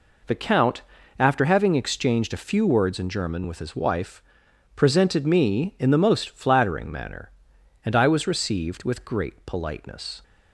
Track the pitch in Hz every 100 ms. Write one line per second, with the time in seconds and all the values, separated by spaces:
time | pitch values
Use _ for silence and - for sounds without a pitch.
0 | _ _ - 117 - 202 120 - - -
1 | - - 131 - 139 196 202 151 - -
2 | 135 117 113 98 - 202 220 117 95 92
3 | 92 101 85 82 90 82 80 - 85 87
4 | 90 - _ _ _ _ _ - 143 151
5 | 190 175 143 175 117 101 180 _ 131 147
6 | 202 165 - - 131 131 107 69 57 71
7 | 53 50 - - _ _ _ _ - 117
8 | 135 156 - - - 98 82 92 117 123
9 | - 113 73 - - 92 80 76 - -
10 | - - _ _ _